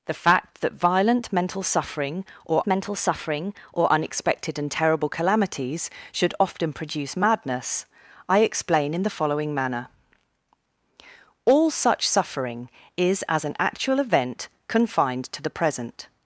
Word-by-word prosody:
The - - -3
fact - - +3
that - - -1
violent 195 +8 +2
mental 185 +1 -1
suffering 160 0 -2 0.2
or 160 -1 +1
mental 195 +1 0
suffering 175 0 -2 0.2
or 170 0 +2
unexpected 155 0 0
and 145 0 -4
terrible 160 0 +2
calamities 170 - -1 0.2
should 175 - +1
often 175 -5 0
produce 150 -1 -6
madness, 185 - 0 0.4
I 190 +2 +6
explain 160 -8 +2
in 180 - -1
the 215 -1 -2
following 150 0 -1
manner. 130 -3 -3 1.6
All 305 +5 +6
such 245 -6 +2
suffering 125 -10 -1 0.3
is 180 +2 +1
as 155 -1 +1
an 145 -1 -5
actual 265 0 +1
event 130 - 0 0.2
confined 135 - +1
to - - -8
the 155 - -3
present. 130 -8 -3
165 Hz, 135 wpm, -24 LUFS, 145-195 Hz, 1.6 s, I